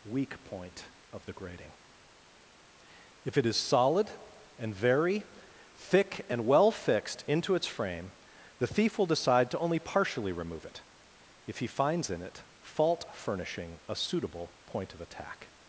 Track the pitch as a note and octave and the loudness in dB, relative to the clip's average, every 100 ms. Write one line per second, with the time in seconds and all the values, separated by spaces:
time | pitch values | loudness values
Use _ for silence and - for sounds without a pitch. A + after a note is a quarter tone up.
0 | G#2 B2+ C3+ - - F#2+ F2+ - - - | -4 -4 -4 -8 -12 -12 -12 -14 -18 -20
1 | - G2 - - F#2 F2 C#2 - - - | -16 -14 -12 -12 -12 -12 -16 -20 -20 -20
2 | - - - - - - - - - - | -20 -20 -20 -20 -20 -20 -20 -20 -20 -20
3 | - - C3+ D3 A#2 - - C3+ C3 E3+ | -20 -10 0 2 2 0 2 4 6 4
4 | G#3+ - - - - - A2+ F#2+ A#2+ C3+ | 0 -6 -18 -20 -20 -10 -8 0 4 4
5 | F3 G#3 - - - - - - - G3 | 2 0 -6 -20 -20 -20 -20 -20 4 4
6 | G3 - - A#2+ A2+ C#3+ G#3 G#3+ - G#2+ | 4 -4 -4 -2 6 8 6 4 2 2
7 | - - - D3+ F3 F3+ - - G2+ E2+ | 2 -10 0 0 2 0 0 -4 -4 -4
8 | F#2 - - - - - B2 - A3 - | -8 -14 -20 -20 -20 -4 0 2 2 2
9 | F3+ D#3 - B2 B2 D3+ E3+ E3 - G3 | 2 2 4 4 4 0 0 -2 0 0
10 | G3 - G2+ F2 E2+ D#2+ - - - - | 0 -2 -4 -4 -6 -8 -12 -18 -20 -20
11 | - - - - - - D#3 - C#3 E3+ | -20 -20 -20 -16 -12 -6 -6 0 0 0
12 | C#3 E2+ F#2 - - - - - D#3 E3+ | -2 -6 -8 -14 -20 -20 -8 2 2 2
13 | - - - G2 E2+ - E2+ E2 - G#2+ | -4 -8 -4 -4 -4 -8 -10 -12 -8 -6
14 | - F3 G2+ E2+ E2+ - - A2 F#2+ E2 | -2 -2 -4 -8 -12 -14 -8 -6 -6 -10
15 | E2 - - - - - | -14 -12 -12 -14 -16 -20